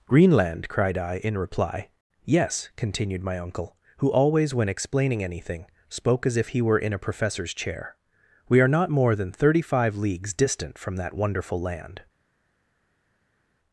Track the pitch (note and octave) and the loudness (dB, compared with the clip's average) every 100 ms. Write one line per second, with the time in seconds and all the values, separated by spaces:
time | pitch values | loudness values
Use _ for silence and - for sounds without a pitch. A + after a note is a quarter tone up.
0 | - C3+ F#3 C3+ F2 E2 - - F#2+ F2+ | 6 8 8 8 4 -4 -6 -2 0 -2
1 | F2 F#2 A2 G#2 F2 - F2+ - - _ | -4 -4 -4 -4 -4 -2 -4 -4 -12 _
2 | _ _ - E3 C#3+ - - - A2 - | _ _ 0 0 0 -4 -10 -8 -6 -4
3 | G#2 F#2 F#2+ F#2 F2 - E2+ _ _ _ | -4 -4 -6 -6 -8 -8 -10 _ _ _
4 | C#3 B2+ C#3+ D#3 D3+ B2+ G2+ F#2+ - C#3 | 0 4 4 4 0 0 0 -2 -2 0
5 | C3+ A2+ F#2 E2+ - E2+ - _ _ - | 0 -2 -4 -8 -8 -10 -12 _ _ -4
6 | A#2 B2+ C3+ A#2 A2 B2 A2+ A2 A2 G2+ | 0 2 2 0 -2 0 2 2 0 -4
7 | - - G#2+ - E2+ - - E2 - _ | -6 -4 -4 -4 -8 -8 -8 -8 -12 _
8 | _ _ _ _ _ B2 C3 D#3 F3 D3 | _ _ _ _ _ 4 6 2 0 2
9 | B2 G#2 F#2 - D3 D#3+ - C3+ A#2 G#2 | 4 2 -2 2 2 2 0 0 0 0
10 | G#2 F2 G2+ - C3 - D2+ - - F#2 | -2 -4 -6 0 0 0 -8 -10 -8 -6
11 | F2 F2+ G#2 F#2+ - F2+ F2+ E2+ - F2+ | -6 -4 -2 -2 -4 -6 -4 -8 -12 -18
12 | - _ _ _ _ _ _ _ _ _ | -20 _ _ _ _ _ _ _ _ _
13 | _ _ _ _ _ _ _ | _ _ _ _ _ _ _